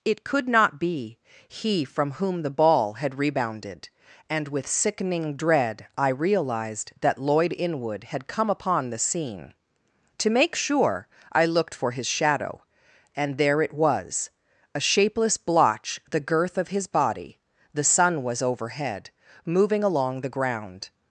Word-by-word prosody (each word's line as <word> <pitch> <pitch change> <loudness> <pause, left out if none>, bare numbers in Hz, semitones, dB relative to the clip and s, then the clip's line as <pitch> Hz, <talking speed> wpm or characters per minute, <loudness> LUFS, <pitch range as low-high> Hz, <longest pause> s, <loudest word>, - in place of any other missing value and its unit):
It 215 -1 -1
could 280 -2 -1
not 220 - +5
be 130 -10 -4 0.3
he 200 -9 -2
from 145 +1 -2
whom 180 +4 -3
the 145 - -3
ball 155 -6 +4
had 135 +3 -5
rebounded, 120 -8 -3 0.4
and 155 -1 -2
with 140 -2 -5
sickening 180 -8 -1
dread 140 -8 +1
I 140 0 +2
realized 130 - -2
that - - +1
Lloyd 150 +5 +2
Inwood 130 -12 -5
had 140 -4 -8
come 220 0 -1
upon 175 -8 0
the 115 - -7
scene. 120 - -3 0.6
To 215 - +2
make 275 +8 +4
sure, 285 -2 +1 0.2
I 165 - +5
looked 165 0 0
for 120 - -2
his 125 -2 -5
shadow, 150 -4 0 0.5
and 140 -1 -3
there 145 0 +3
it 155 - -1
was, 155 0 0 0.4
a 145 - -3
shapeless 215 +7 +3
blotch 165 -11 +2
the 160 - 0
girth 165 +5 -1
of 180 -3 -1
his 195 0 -3
body, - - -1 0.3
(the 150 -2 -3
sun 175 -1 +5
was 120 0 -3
overhead), 125 - -4 0.3
moving 205 +5 +2
along 130 -9 0
the 135 -2 -6
ground. 110 -8 -4
150 Hz, 150 wpm, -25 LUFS, 130-180 Hz, 0.6 s, not